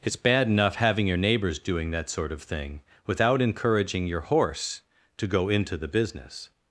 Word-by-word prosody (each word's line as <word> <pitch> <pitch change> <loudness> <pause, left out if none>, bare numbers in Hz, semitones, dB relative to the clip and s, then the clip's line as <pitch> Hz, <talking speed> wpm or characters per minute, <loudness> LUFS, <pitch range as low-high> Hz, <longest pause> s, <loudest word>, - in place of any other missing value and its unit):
It's - - -2
bad 130 +1 +4
enough 105 -2 +3
having 110 -2 +2
your 90 -1 +1
neighbors 95 -5 +1
doing 80 -1 -4
that 80 0 -4
sort 80 -1 -4
of 75 -2 -9
thing 75 -3 -8 0.2
without 125 +3 +3
encouraging 105 -5 0
your 85 -1 -4
horse - - 0 0.4
to - - -3
go 95 -1 0
into 100 -3 0
the 80 0 -7
business. 90 - -4
95 Hz, 180 wpm, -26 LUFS, 80-110 Hz, 0.4 s, bad